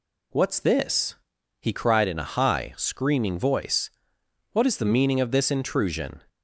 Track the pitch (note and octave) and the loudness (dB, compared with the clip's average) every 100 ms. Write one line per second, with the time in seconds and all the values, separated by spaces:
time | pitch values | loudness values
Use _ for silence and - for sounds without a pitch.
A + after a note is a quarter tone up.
0 | _ _ _ C3 F#3+ - D#3+ C4 - - | _ _ _ 0 0 2 2 2 0 -4
1 | - - _ _ _ _ A#2 G#2 A#2+ A2 | -4 -10 _ _ _ _ -4 0 2 4
2 | G2+ D#2+ D2 - C3 D2 G#1+ - - - | 2 -2 -4 0 0 0 -4 -8 -8 -2
3 | C3+ C#3+ G#2+ F2 C3 B2 - - - _ | 0 0 0 0 0 -2 -2 -6 -6 _
4 | _ _ _ _ _ G#3+ B3+ - G#2 A#2+ | _ _ _ _ _ 0 0 0 2 4
5 | C3+ C3 B2 C3+ - C#3 C3 C#3 G2 D#2 | 2 2 2 0 0 -2 -2 0 0 -2
6 | C#2+ C#2+ _ _ | -6 -10 _ _